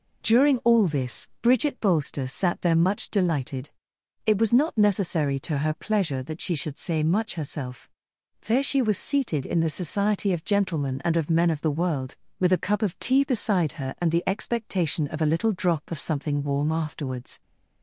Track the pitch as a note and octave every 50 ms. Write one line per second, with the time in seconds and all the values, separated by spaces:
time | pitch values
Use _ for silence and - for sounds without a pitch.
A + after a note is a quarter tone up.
0 | _ _ _ _ - - A3 A#3+ C#4+ D4 C#4 A#3 _ A#3+ A#3 A#3 G#3 E3 C#3+ C#3
1 | B2+ B2 - - - - - _ - A#3 B3+ A#3 - D4 C4 _ - G3+ F3 D#3
2 | C#3 - - D3 C3 C3 - - - F#3 G3 - - E3+ E3 E3 E3+ F3+ G#3+ -
3 | - - - G3+ F#3 E3+ D#3+ C#3 C3 - C#3 B2+ C3+ - _ _ _ _ _ _
4 | _ _ _ _ _ - G#3+ F#3+ A3+ G#3+ A#3 B3+ D4+ F4+ _ - G#3 G#3 G3 -
5 | F#3 - - E3 D3 C#3+ C#3 C#3 - - D3+ C#3 D3 D#3 D#3 _ - - G#3+ G#3
6 | F#3 - C#3 C3 B2+ B2 A#2 - - - F3 - - D3+ C#3 - - - E3 D#3
7 | D3+ D#3+ F3 G#3+ A3 - - E3+ D3 - - D3+ C3 B2+ B2+ - - _ _ _
8 | _ _ _ _ _ _ _ _ - - A3 C4+ C#4 - - C#4 A#3+ G#3+ G3+ -
9 | - - - C#4+ C4 - E3 C#3+ C3 - F3 E3 E3 D#3+ - - F3+ - - G3+
10 | G3 G#3+ G#3 - - G3+ F3+ D#3+ _ - G3+ G3+ G3 - E3+ D3+ C#3+ C3+ C3 C3+
11 | - F3 D#3 E3 D3+ - E3 E3 E3+ E3+ D#3+ D3 - D#3 C#3+ D#3+ F3+ F3+ D#3 C3+
12 | C3 B2 - _ - - - _ F#3 E3+ F3+ E3+ - - G#3 G3+ A3+ F3+ - _
13 | - - C4 C4+ C#4 - B3+ - - - G3+ F3+ E3 D3 - - C3+ C3 - _
14 | F3 E3 D#3 E3+ - F#3 G3+ - - - A#3 A#3 _ _ - F#3+ E3+ D3+ - -
15 | D3 C#3+ - D3 D#3+ D3+ D#3+ E3 - A3+ G3 - - F3+ E3 D3 _ - E3 -
16 | - - D#3 C#3 - D3+ D3 C#3+ C#3+ C#3+ C#3 C#3 D3 D3+ D#3+ E3 D#3+ D3+ - -
17 | C#3+ C3 B2+ B2 B2 - - - _ _ _ _ _ _ _ _